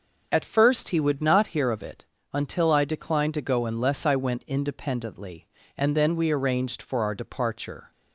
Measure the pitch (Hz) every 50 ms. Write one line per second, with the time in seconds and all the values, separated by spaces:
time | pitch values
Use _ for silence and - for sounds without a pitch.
0 | _ _ _ _ _ _ - 160 - - - 220 220 247 262 - - - - 160
1 | 147 147 143 139 151 156 165 202 214 - - 156 135 123 113 107 98 78 - -
2 | - _ _ _ _ _ - 147 143 - - 180 170 160 156 147 147 143 156 -
3 | - - 165 151 147 151 151 156 123 - 127 123 120 113 113 117 120 131 143 -
4 | - 151 139 135 131 127 123 120 - - 135 139 143 143 131 - - 143 127 120
5 | 117 110 - - 101 95 87 82 _ _ _ _ _ _ _ - 143 147 143 151
6 | 151 156 170 165 165 160 151 139 135 135 127 127 127 127 - - - _ 135 120
7 | 110 104 104 95 117 _ - - 123 117 107 - - - 82 69 - - _ _
8 | _ _